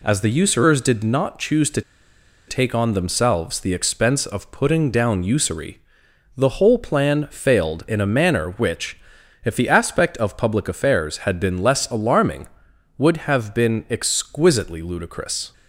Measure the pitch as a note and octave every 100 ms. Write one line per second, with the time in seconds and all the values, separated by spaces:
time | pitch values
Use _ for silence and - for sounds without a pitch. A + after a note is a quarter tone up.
0 | - G2+ G#2+ C3 G3 - D#3+ C#3+ C3+ A2+
1 | A2 C3 G3+ - - D#3 C#3+ - - _
2 | _ _ _ _ _ - B2+ A#2 A#2 G2
3 | F2+ - B2 F2+ E2 - F#2+ F2+ - -
4 | A2+ C#3 - G2+ - - C#3+ D#3+ D3 A2+
5 | A#2 G2 F2+ C#3+ - F2 C#2+ - _ _
6 | _ _ _ - C3 - G3 F#3+ - D3
7 | C#3+ D3 C#3+ - - A2+ D#2+ E2 - G#2+
8 | G2+ A#2+ F3+ B2 D#2+ G2 G#2 E2 - -
9 | - - - _ A#2+ - B2 F#3 A#3 -
10 | - - G#2+ - A2+ G#2+ F#2+ - C#3 A2
11 | D2+ - - F2 F#2+ F2+ G#2+ C#3 - A2+
12 | G#2+ F3 F3+ C#2 - - _ _ _ -
13 | C#3+ D#3+ - C#3 G#2+ A#2 A#2 A2 - A#2
14 | - - - - F3 B2 D#2+ E2 E2+ F2
15 | E2+ - - - - _